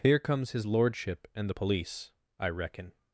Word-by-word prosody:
Here 140 +2 +9
comes 140 -4 0
his 115 -2 -2
lordship 110 -4 +2
and 105 -2 -3
the 95 - -1
police, 95 -3 -1 0.3
I 95 - 0
reckon." 90 +2 -6
105 Hz, 170 wpm, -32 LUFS, 95-120 Hz, 0.3 s, Here